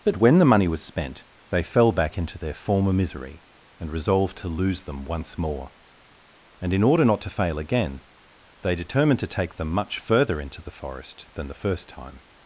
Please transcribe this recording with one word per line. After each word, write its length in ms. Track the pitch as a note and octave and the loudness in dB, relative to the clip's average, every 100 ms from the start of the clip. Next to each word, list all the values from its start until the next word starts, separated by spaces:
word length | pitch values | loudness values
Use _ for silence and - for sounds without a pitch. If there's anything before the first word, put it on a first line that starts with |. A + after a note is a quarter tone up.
But 140 | - F2+ | 0 4
when 220 | A2+ E3+ | 6 8
the 60 | |
money 220 | D#3+ G#2+ F2+ | 8 6 4
was 140 | D#2+ | 0
spent, 420 | - - C#2 B1+ - _ - | -4 -6 -6 -10 -20 _ -4
they 140 | F2+ | -2
fell 280 | E2+ B2 A#2 | 2 4 4
back 260 | F2 E2 - | 4 -2 -2
into 200 | E2 - | -6 -6
their 160 | D#2+ | -8
former 400 | D2 - G2 G2 | -8 -2 2 2
misery, 500 | F#2 F2+ D2 C2 D2 _ _ _ _ | 2 0 -4 -12 -16 _ _ _ _
and 120 | E2 | -6
resolved 460 | D#2+ D#2 F#2+ F#2+ - | -4 2 2 2 -4
to 100 | F2+ | -8
lose 340 | E2 F#2+ F2 | -2 -2 -2
them 240 | - C#2 | -8 -10
once 320 | C#2 E2 D2 - | -6 -6 -6 -4
more; 340 | D#2+ C#2+ C2 - _ _ _ _ _ _ _ - | -4 -4 -10 -18 _ _ _ _ _ _ _ -8
and 140 | F#2 | -2
in 100 | F#2+ | 2
order 220 | A2 E3 | 4 4
not 160 | B2+ G#2 | 4 2
to 80 | F#2+ | -2
fail 300 | - F2+ D2+ | -2 -2 -2
again, 420 | D#2 B2 E2 C2 - _ _ _ _ _ | -2 -2 -2 -6 -16 _ _ _ _ _
they 140 | F#2+ | -4
determined 440 | F2 F2 C3+ D3+ C3+ | -4 -2 2 2 2
to 80 | F2+ | -2
take 280 | - F2+ | -4 -4
them 160 | - D#2+ | -4 -2
much 280 | F#2 G#2 - | -2 -4 -10
further 400 | - A2+ C3+ D#2 | 0 2 2 -2
into 220 | C#2 - | -6 -12
the 100 | - | -16
forest 560 | - C2+ C2 - - - | -12 -12 -12 -14 -16 -14
than 140 | - C#2+ | -10 -10
the 60 | |
first 340 | - G2+ F2 - | -6 -4 -4 -6
time. 320 | - C2 C2 _ _ | -14 -16 -18 _ _